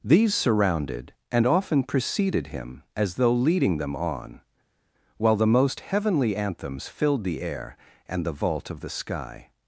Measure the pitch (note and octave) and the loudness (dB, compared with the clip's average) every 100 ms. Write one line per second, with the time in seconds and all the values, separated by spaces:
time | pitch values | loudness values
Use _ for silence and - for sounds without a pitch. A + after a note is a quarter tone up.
0 | G#2 F3+ A3+ - C3 G#2+ G2+ E2 C#2 B1 | 6 6 6 2 2 4 2 2 -2 -6
1 | B1 _ _ A#2+ A#2 E3+ F#3+ C#3+ B2+ C#3 | -10 _ _ 0 2 2 2 0 2 -2
2 | - - G3 F2+ C#2 C#2+ A#1+ C2 _ - | -2 -2 0 -2 -4 -8 -10 -14 _ -4
3 | G2+ F2+ A#2+ A#2+ C3 F#3 B2 D#2+ C#2+ C#2 | -2 2 2 2 2 2 2 0 -2 -2
4 | E2+ C2 A1+ A#1 _ _ _ _ _ _ | -4 -4 -8 -16 _ _ _ _ _ _
5 | _ _ A2 G#2+ A2 A#2+ C#3 - - G3+ | _ _ 2 4 4 4 2 -2 -4 -2
6 | G#3 E3 A#2+ G2+ G#2 F2 D2+ C#2 - - | 0 2 2 0 -2 -4 -6 -8 -10 -2
7 | D3+ C#3 F#2+ C#2+ E2+ C#2 A1+ - - _ | 0 2 -2 -4 -4 -6 -8 -16 -20 _
8 | - F#2 E2 D2+ G2 D2+ - D#2 D2+ - | -6 -4 -2 -2 -2 -2 -4 -8 -8 -10
9 | - E2 B1 A1+ - _ | -6 -6 -6 -14 -20 _